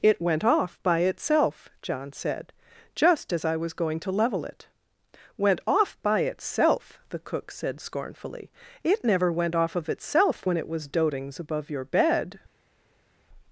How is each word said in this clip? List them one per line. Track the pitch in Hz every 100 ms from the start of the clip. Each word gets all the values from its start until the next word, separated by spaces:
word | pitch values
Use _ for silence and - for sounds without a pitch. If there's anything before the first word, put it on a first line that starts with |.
"It | 214 -
went | 175 160
off | 220 311 180 -
by | 185 170
itself," | 180 185 - 302 185 - - _
John | - 131 139
said, | - 156 - - _ _ - -
"just | - 330 330 -
as | 170
I | 160
was | 160 165 -
going | 160 160
to | 190
level | 190 233 196
it." | - - - _ _ _ _ - - -
"Went | 202 180 -
off | 330 403 -
by | 208 208
itself!" | 143 - - - 302 - - - _
the | 165
cook | - 160 -
said | - 147 139
scornfully. | - 143 135 - 139 - - _ - -
"It | 311 415
never | 240 185 180
went | 165 170
off | 165 165
of | 180 160
itself | 143 - 302 392 -
when | - 175
it | -
was | 160 147
dotings | 165 160 139 135 135
above | 156 151 151
your | 143
bed. | 127 175 311 135 180 190 _ _ _ _ _ _ _ _ _ - -